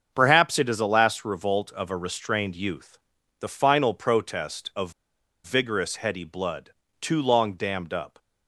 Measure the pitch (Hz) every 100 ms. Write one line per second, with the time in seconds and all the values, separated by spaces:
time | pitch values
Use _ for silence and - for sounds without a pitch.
0 | _ - 131 160 165 - 123 107 104 110
1 | 113 - 110 92 101 98 101 - 92 92
2 | 87 - - 107 101 87 98 78 - _
3 | _ _ _ _ 107 - 139 143 127 98
4 | - 113 - 92 76 - - - 90 -
5 | _ _ _ _ - 127 117 104 87 -
6 | 110 95 82 90 92 76 - _ _ _
7 | - 160 131 120 110 90 101 95 82 87
8 | 73 _ _ _